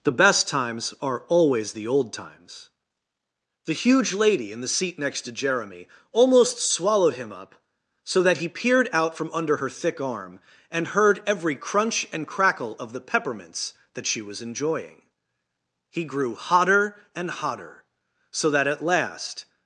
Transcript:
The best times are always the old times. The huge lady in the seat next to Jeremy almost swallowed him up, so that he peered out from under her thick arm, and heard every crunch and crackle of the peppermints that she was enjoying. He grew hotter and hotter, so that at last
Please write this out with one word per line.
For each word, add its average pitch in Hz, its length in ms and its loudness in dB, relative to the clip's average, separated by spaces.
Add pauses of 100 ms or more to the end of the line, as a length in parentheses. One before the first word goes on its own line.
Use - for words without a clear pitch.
The 147 80 2
best 185 360 6
times 120 520 -4
are 131 280 -6
always 135 460 2
the 107 140 -8
old 123 240 0
times. 85 580 -18 (960)
The 160 80 -4
huge 233 400 2
lady 190 380 2
in 117 100 -10
the 123 60 -6
seat 180 300 -4
next 143 240 -4
to 123 100 -12
Jeremy 110 560 -6 (240)
almost 247 460 6
swallowed 185 560 2
him 117 180 -10
up, 95 220 -16 (500)
so 185 200 0
that 175 140 4
he 160 120 -4
peered 247 460 2
out 160 240 0
from 160 160 -6
under 156 240 0
her 131 160 -4
thick - 280 -4
arm, 101 400 -8 (320)
and 165 180 -4
heard 202 360 2
every 170 300 -2
crunch 214 580 -2
and 156 140 -6
crackle 156 520 0
of 117 140 -10
the 123 80 -8
peppermints 110 720 -6 (220)
that 117 100 -10
she - 160 -4
was 101 180 -12
enjoying. 117 600 -6 (920)
He 170 140 -4
grew 131 300 -2
hotter 196 600 2 (180)
and 170 160 -6
hotter, 117 520 -8 (480)
so 156 200 0
that 139 160 2
at 143 180 -2
last 151 600 -2 (180)